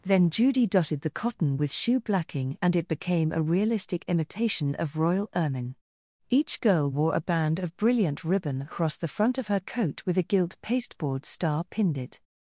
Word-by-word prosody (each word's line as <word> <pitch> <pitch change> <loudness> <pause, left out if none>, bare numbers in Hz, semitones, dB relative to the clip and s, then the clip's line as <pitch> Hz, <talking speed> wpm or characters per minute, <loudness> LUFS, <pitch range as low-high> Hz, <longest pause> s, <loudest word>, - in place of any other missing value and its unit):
Then 185 -3 +4
Judy 250 +6 +4
dotted 165 -8 +1
the 155 - -2
cotton 165 - -2
with 145 -1 -1
shoe 245 - +2
blacking 160 - -2
and 180 0 +3
it 170 0 0
became 160 0 0
a 165 - 0
realistic 185 +2 0
imitation 170 -2 0
of 155 -2 -4
royal 180 +6 +1
ermine. 130 -6 -2 0.5
Each 275 +5 +2
girl 170 -10 +3
wore 150 +4 +1
a - - +1
band 160 -1 0
of 180 -2 -6
brilliant 210 -10 +2
ribbon 160 -6 -1
across 155 +2 -2
the 165 - -3
front 220 - 0
of 260 -5 -3
her 200 -1 +1
coat 190 - -3
with 180 0 -1
a 185 - +4
gilt 180 -1 0
pasteboard 155 - -2
star 160 -1 -1
pinned 185 -6 -1
it. 125 -1 -8
175 Hz, 185 wpm, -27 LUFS, 155-205 Hz, 0.5 s, Then